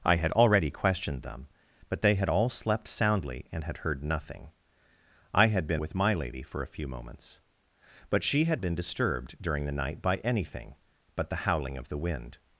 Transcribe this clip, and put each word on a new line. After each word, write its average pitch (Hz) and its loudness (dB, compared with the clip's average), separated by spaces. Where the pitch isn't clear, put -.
"I 87 4
had 82 2
already 104 6
questioned 82 0
them, 62 -10
but 95 -2
they 104 6
had 95 2
all 98 4
slept - 0
soundly 82 0
and 80 -4
had 85 -6
heard 73 -2
nothing. 76 -4
I 110 8
had 95 2
been 78 2
with 76 -2
my 98 2
lady 65 -4
for 73 -8
a 64 -6
few 73 -8
moments, 58 -10
but 104 0
she 151 2
had 156 -2
been 87 0
disturbed 82 -2
during 76 0
the 73 -2
night 71 -4
by 92 0
anything 90 -4
but 80 -2
the - -4
howling 71 0
of 64 -10
the 73 -6
wind. 73 -4